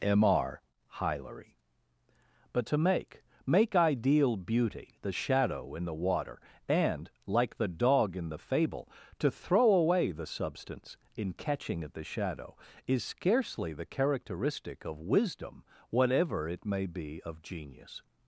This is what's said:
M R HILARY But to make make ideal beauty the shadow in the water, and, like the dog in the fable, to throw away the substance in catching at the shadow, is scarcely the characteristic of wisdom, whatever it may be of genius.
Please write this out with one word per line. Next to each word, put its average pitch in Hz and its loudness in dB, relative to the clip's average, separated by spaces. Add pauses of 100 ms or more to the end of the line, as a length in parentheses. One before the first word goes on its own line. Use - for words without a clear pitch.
M 101 4
R 78 2 (360)
HILARY 71 -6 (920)
But 123 0
to 151 0
make 165 0 (220)
make 185 4
ideal 139 4
beauty 110 0
the 101 -2
shadow 80 0
in 87 -4
the 82 -4
water, 80 0 (280)
and, 117 0 (160)
like 113 0
the 110 0
dog 110 2
in 85 -4
the 73 -6
fable, 131 -2 (300)
to 147 2
throw 214 2
away 170 4
the 78 -4
substance - -6 (200)
in 98 -2
catching 110 -4
at 76 -10
the 78 -6
shadow, 85 -6 (300)
is 131 0
scarcely 170 -2
the 80 -6
characteristic 127 -4
of 78 -6
wisdom, 135 -2 (240)
whatever 127 0
it 90 -6
may 98 0
be 80 -8
of 82 -10
genius. 76 -12 (260)